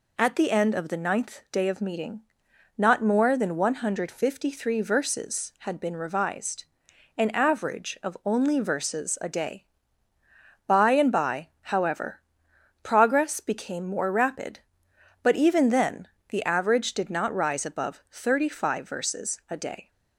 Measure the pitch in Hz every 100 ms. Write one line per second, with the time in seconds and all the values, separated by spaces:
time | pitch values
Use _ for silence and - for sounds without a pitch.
0 | _ - 240 254 320 214 214 196 165 170
1 | 175 208 240 - _ 190 190 185 196 170
2 | 160 214 _ _ _ _ _ - 214 240
3 | 220 208 233 269 190 165 202 - 127 101
4 | 180 - 247 277 285 277 233 226 208 226
5 | 277 - - - - _ - 185 170 165
6 | 165 196 190 - - - - _ _ _
7 | _ - 220 - 294 285 165 - - -
8 | 190 175 202 226 277 294 190 147 - 156
9 | 147 - 170 170 156 202 _ _ _ _
10 | _ _ _ - - _ - 196 214 269
11 | 285 185 143 127 165 _ - 196 170 151
12 | - - _ _ _ _ _ _ - 220
13 | 226 277 302 - - 214 - 175 185 196
14 | 190 202 254 - - - _ _ _ _
15 | _ _ 240 233 311 330 254 254 190 -
16 | - _ _ 208 - 175 185 240 233 -
17 | 185 175 180 190 156 143 151 - 139 -
18 | _ - 240 269 302 - 156 131 - -
19 | - - - - _ 165 - - - _
20 | _